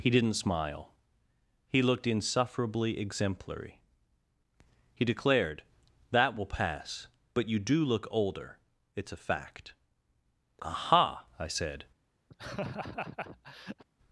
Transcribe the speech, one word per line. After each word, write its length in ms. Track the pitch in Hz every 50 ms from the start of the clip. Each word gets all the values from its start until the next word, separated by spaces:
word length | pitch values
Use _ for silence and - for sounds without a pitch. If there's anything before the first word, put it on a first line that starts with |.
He 80 | - 127
didn't 240 | 120 127 117 113 104
smile. 600 | - - 101 87 80 78 76 73 80 - - _ _ _ _ _ _ _ _ _ _ _ _ _ _ _
He 160 | _ - 131 123
looked 240 | 123 127 120 -
insufferably 920 | 120 113 107 98 - - 123 123 117 - - 123 113 107 117 113 113 110
exemplary. 840 | - 104 101 - - 107 98 95 - - - 80 80 - - - _ _ _ _ _ _ _ _ _ _ _ _ _ _ _ _ _ - _ _ _ _ _ _
He 100 | _ 123
declared: 560 | 113 110 - - 139 139 123 95 78 76 - - _ _ _ _ _ _ _ - _
"That 260 | - 120 127 139 110
will 120 | 113 101
pass. 580 | - - - 107 87 76 69 - - - - - - _ _ _ _ _
But 120 | 123 113
you 120 | 107 113 107
do 260 | 98 110 139 165 156
look 220 | 135 117 101 - -
older 480 | - 110 104 98 87 - 64 64 - _ _ _ _ _ _ _ _
it's 160 | 104 95 -
a 120 | - - -
fact." 500 | - 87 73 67 - _ - _ - - _ _ _ _ _ _ _ _ _ _ _ _ _ _ _ _ -
"Aha!" 680 | - 80 80 - - - 165 175 156 - 131 - - _ -
I 100 | - 82
said. 380 | 78 - - 87 76 71 71 - _ _ _ _ _ _ _ _ _ - _ - - - - 294 - - - - - - - - - - - - - - _ _ - - - - - - _ - _ _ _ _ _